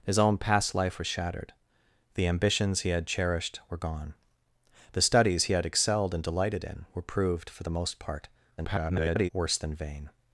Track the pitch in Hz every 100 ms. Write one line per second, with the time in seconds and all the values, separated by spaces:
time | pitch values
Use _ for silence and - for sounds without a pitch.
0 | - 98 107 101 110 104 - 98 92 -
1 | 82 - 87 90 - _ _ _ _ _
2 | _ - 87 87 104 - 101 95 95 87
3 | 82 - 90 85 - - - 85 80 78
4 | 76 - _ _ _ _ _ - - 92
5 | - - 110 87 - 90 82 - - 107
6 | 98 87 80 85 101 104 80 69 78 -
7 | - - 95 85 - - 82 85 85 -
8 | - 73 - _ _ - 82 101 80 90
9 | 82 85 90 92 82 - 78 76 76 71
10 | 73 _ _